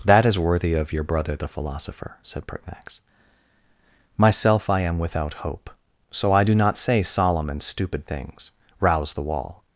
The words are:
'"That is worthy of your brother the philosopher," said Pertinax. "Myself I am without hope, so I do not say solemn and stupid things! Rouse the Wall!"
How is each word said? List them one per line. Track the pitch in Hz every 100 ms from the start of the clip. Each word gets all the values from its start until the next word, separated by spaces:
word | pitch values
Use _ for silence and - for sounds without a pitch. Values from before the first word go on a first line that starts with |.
'"That | 98 104
is | 117 95
worthy | 85 87 85
of | 80 78
your | 78
brother | 76 78 78
the | 73 71
philosopher," | - 73 69 - - - -
said | - - -
Pertinax. | - - - - - _ _ _ _ _ _ _ _ _ _ _ -
"Myself | 107 - 113 107 -
I | 95
am | 87 85
without | 82 82 76 -
hope, | 82 - - - _ _ _
so | - 101
I | 98
do | 101
not | 107 104 -
say | - 117
solemn | 92 - 92 85 76
and | 71
stupid | - - 92 73 -
things! | 73 - - - _ _ _
Rouse | 92 80 73
the | -
Wall!" | 73 73 50 - _